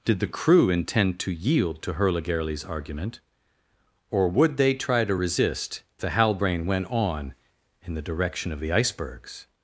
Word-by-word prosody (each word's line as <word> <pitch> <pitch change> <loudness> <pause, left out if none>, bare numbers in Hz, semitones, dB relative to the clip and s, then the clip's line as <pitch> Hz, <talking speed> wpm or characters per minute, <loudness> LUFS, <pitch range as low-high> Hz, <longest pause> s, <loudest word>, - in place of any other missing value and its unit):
Did 110 -5 +1
the - - 0
crew 170 - +5
intend 90 +2 +1
to 95 - -2
yield 85 - 0
to - - -4
Hurliguerly's 85 -5 -1
argument, 80 +6 -7 0.9
or 95 -2 +2
would 145 - +3
they 135 -1 +5
try 125 -3 +1
to 100 -2 0
resist 90 -1 -1 0.2
the - - -3
Halbrane 100 -6 +2
went 95 -1 -1
on 90 - -2 0.5
in 85 - -8
the 80 - -5
direction 90 +2 -3
of 75 - -8
the 80 +2 -4
icebergs? 115 +6 -2
90 Hz, 155 wpm, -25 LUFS, 80-110 Hz, 0.9 s, crew